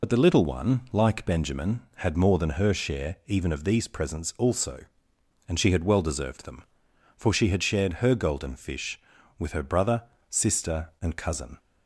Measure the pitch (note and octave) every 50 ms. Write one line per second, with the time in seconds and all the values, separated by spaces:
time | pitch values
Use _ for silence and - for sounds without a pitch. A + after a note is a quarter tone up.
0 | - G#2+ A#2+ A#2 D3 F3+ E3+ C3+ F2+ D2 C2 B1+ C2+ G#2+ C3 B2 - - - G2+
1 | A2 A2 G#2 - - - F2 D#2+ D2+ D2 C#2 C2+ D#2 F#2+ A#2 A#2+ - _ _ -
2 | - F2+ D2+ E2 F#2 G2+ F#2+ E2 E2 D#2 C#2+ D#2+ G2+ G#2 F#2+ - - - D2 C#2
3 | C#2 D#2 F2 _ _ - G2+ F#2+ E2+ F2 D#2 C#2+ D2+ F#2+ A2+ A#2 - - - -
4 | E2+ - D#2 D#2 E2 - - - A#2 B2+ A2+ - - - C2 C2 - _ _ _
5 | _ _ _ _ _ _ _ _ _ - F2 E2 - G2+ F2+ E2 D#2+ G2 G#2 G2+
6 | D#2+ D#2 C#2 C#2 C#2+ B1+ C2 - - - B1 B1 - _ _ _ _ _ _ _
7 | _ _ _ _ - A2+ G2 - A#2+ F#2+ F#2 F#2 - - - G2+ G2 F#2+ E2+ -
8 | A#2+ B2+ C3 G#2+ - D#2+ D2 C#2 - C#2 B1+ - - - C#2 B1+ - - - _
9 | _ _ _ - _ _ _ _ - - - E2 C#2+ C2+ - F2+ G2 A2+ A#2 A#2
10 | - _ _ _ _ _ - - - A2 - - - F2 D#2+ D#2+ D#2+ - _ _
11 | - E2 - - - - D#2+ D2 B1+ A#1+ C2+ - _ _ _ _ _